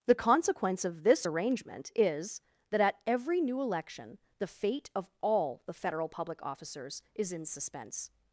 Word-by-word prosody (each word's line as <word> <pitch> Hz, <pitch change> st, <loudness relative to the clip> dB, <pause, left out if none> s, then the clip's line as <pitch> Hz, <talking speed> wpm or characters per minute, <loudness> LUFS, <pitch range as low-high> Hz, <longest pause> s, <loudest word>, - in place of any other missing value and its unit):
The 245 Hz, -, +9 dB
consequence 235 Hz, -, +4 dB
of 170 Hz, -4 st, -4 dB
this -, -, +7 dB
arrangement 195 Hz, +9 st, -2 dB
is, 185 Hz, -2 st, +2 dB, 0.3 s
that 215 Hz, 0 st, +3 dB
at 200 Hz, -1 st, +5 dB
every 250 Hz, +10 st, +2 dB
new 265 Hz, -3 st, 0 dB
election 195 Hz, -, -5 dB, 0.2 s
the 200 Hz, -, -2 dB
fate 215 Hz, -, -3 dB
of 195 Hz, -1 st, -4 dB
all 210 Hz, 0 st, +1 dB
the 175 Hz, -, -7 dB
Federal 160 Hz, -2 st, -2 dB
public 165 Hz, 0 st, -7 dB
officers 140 Hz, -1 st, -7 dB
is 205 Hz, -4 st, -2 dB
in 160 Hz, -2 st, -7 dB
suspense. 145 Hz, -2 st, -4 dB
195 Hz, 160 wpm, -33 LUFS, 165-235 Hz, 0.3 s, The